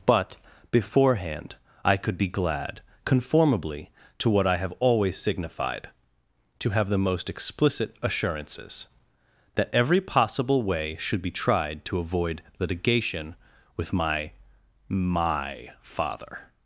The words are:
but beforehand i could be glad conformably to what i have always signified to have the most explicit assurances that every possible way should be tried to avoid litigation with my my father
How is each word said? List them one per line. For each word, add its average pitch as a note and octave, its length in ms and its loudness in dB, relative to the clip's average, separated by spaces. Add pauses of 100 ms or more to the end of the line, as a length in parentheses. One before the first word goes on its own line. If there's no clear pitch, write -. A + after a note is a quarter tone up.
but G#2+ 320 4 (340)
beforehand G#2 840 0 (300)
i G2 120 6
could G2 200 -4
be G2 100 2
glad D#2+ 540 -2 (240)
conformably A#2+ 880 2 (280)
to A#2+ 100 2
what G2 180 4
i F2+ 100 4
have F2+ 160 -4
always A2+ 440 2
signified D2+ 720 -4 (720)
to A#2+ 100 0
have G2+ 200 0
the G2+ 80 2
most F#2+ 320 0
explicit - 720 -2
assurances - 840 -4 (680)
that G#2 180 0
every C3+ 280 2
possible C3 640 0
way D#2+ 340 -2
should - 240 -2
be F#2 100 -4
tried D#2 540 -2
to F#2 140 -2
avoid E2+ 420 -2 (180)
litigation F2 760 -2 (400)
with - 180 -4
my D#2 380 -2 (560)
my E2 840 -2 (100)
father - 720 -8 (140)